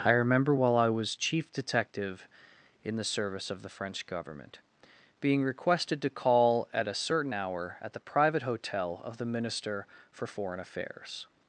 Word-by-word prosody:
I 115 - +7
remember 130 +4 +5
while 125 -3 +5
I 115 -1 +6
was 110 -1 0
chief 160 +7 0
detective 100 -7 -2 0.6
in 110 +1 -3
the 110 - -3
service 100 -1 -2
of 100 -1 -8
the 100 - -11
French 95 0 -7
Government 80 -6 -10 0.6
being 140 -1 +4
requested 160 +3 +1
to 140 - +1
call 120 -3 +5
at 115 - 0
a 100 - -2
certain 150 +2 0
hour 90 -4 -4
at - - -10
the - - -10
private 155 +2 +3
hotel 95 -7 -3
of 115 -1 -10
the 120 - -4
Minister 115 -4 -3 0.3
for - - -7
Foreign 95 -3 -6
Affairs. 90 - -9
115 Hz, 165 wpm, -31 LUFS, 100-130 Hz, 0.6 s, I